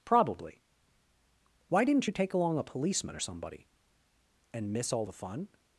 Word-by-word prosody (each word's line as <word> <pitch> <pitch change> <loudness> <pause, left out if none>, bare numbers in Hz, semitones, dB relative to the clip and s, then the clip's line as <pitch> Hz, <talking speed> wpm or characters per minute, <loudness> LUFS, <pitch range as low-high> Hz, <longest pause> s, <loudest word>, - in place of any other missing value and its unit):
"Probably." 235 -1 +3 1.1
"Why - - +5
didn't 275 -4 +4
you 215 - -1
take 190 0 0
along 170 -3 +2
a 140 - 0
policeman 165 +9 -2
or - - -11
somebody?" 85 -2 -7 0.9
"And 110 -3 -5
miss 120 +3 -1
all 110 -2 0
the 95 - -11
fun? 110 - -9
165 Hz, 155 wpm, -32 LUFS, -, 1.1 s, Why